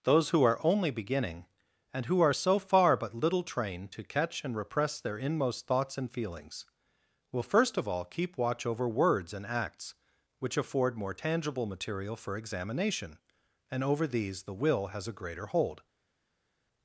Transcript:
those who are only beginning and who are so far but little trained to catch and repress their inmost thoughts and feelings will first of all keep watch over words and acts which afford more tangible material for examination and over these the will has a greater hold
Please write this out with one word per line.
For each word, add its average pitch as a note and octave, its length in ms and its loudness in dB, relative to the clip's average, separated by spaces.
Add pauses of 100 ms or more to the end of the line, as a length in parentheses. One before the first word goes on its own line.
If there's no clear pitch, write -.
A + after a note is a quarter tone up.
those D#3 260 6
who D#3+ 120 4
are A#2 220 6
only F#3 260 2
beginning G#2+ 560 -4 (480)
and B2 140 -4
who F3+ 140 4
are D3+ 120 6
so F#3+ 260 2
far F3+ 380 6
but G#2+ 180 -6
little D#3+ 300 0
trained G2 480 -4
to G#2 120 -12
catch - 400 -2
and B2 120 -4
repress C#3+ 440 -2
their G#2+ 180 -6
inmost C3+ 480 -2
thoughts C3 320 0
and B2+ 140 -4
feelings E2+ 560 -8 (640)
will B2 100 0
first A#3 360 4
of B2+ 100 -2
all F2+ 160 -2
keep F3 340 -4
watch A#2+ 280 -2
over A#2+ 220 -2
words A2+ 460 2
and G2+ 120 -8
acts A2+ 500 -6 (420)
which C3 200 -2
afford B2+ 380 0
more G2 200 -4
tangible D3 520 -2
material G2+ 520 -6
for - 180 -8
examination G#2+ 840 -4 (520)
and C3 140 -2
over C#3+ 200 2
these G#2+ 380 -2
the G2+ 100 -10
will G#2+ 340 2
has F#2+ 200 -8
a A2+ 60 -8
greater F2 340 -8
hold G#2+ 340 0 (1040)